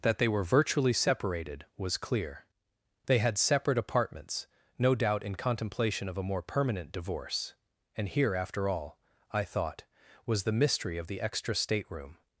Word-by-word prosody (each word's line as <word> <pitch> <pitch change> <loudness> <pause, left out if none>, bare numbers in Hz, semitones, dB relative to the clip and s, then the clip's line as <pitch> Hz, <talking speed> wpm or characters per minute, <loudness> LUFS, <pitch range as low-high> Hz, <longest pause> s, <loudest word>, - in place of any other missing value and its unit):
That 115 -2 +3
they 120 - +4
were 105 -3 +1
virtually 130 - +4
separated 80 -8 0
was 95 -3 -1
clear. - - -4 0.6
They 130 -2 +5
had 110 -1 +2
separate 140 +2 +4
apartments, 115 - -1 0.3
no 130 +1 +5
doubt 105 -3 +1
in 100 -1 -5
contemplation 110 -3 -1
of 95 - -8
a 95 - -2
more 95 -1 -2
permanent 105 - -2
divorce; 90 -3 -4 0.4
and 105 - -3
here, 140 -2 +2
after 95 +2 -2
all, 80 -6 -4 0.3
I - - +1
thought, - - -4 0.4
was 110 -4 +1
the 110 - +1
mystery 110 - +2
of 85 -1 -6
the 95 +1 -6
extra - - -2
stateroom. 85 -8 -2
105 Hz, 160 wpm, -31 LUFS, 90-120 Hz, 0.6 s, They